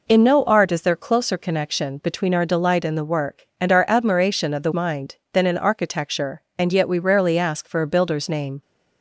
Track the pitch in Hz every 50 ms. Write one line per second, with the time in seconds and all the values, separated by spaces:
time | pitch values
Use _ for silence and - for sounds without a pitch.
0 | _ - 220 226 226 247 277 294 - - 214 214 202 180 175 165 - 180 170 -
1 | - - 226 240 247 - 202 170 - 185 160 156 151 - - - 165 139 135 143
2 | - 175 - - 202 185 180 175 175 165 180 170 175 180 180 175 165 156 156 156
3 | 151 151 170 160 147 139 - _ _ _ _ _ 180 180 185 185 - - 220 247
4 | 233 220 185 180 185 202 202 - - 147 147 147 147 165 151 165 175 175 151 143
5 | 135 135 - _ _ _ - 185 185 180 175 175 - 196 220 - 180 - - 165
6 | 147 - - - 143 135 139 151 _ _ _ - 180 175 175 196 180 - 180 175
7 | 175 190 196 202 185 175 165 170 175 165 151 - - _ - 165 160 151 175 180
8 | 180 175 156 147 - - 160 151 143 135 135 143 _ _ _ _ _ _ _ _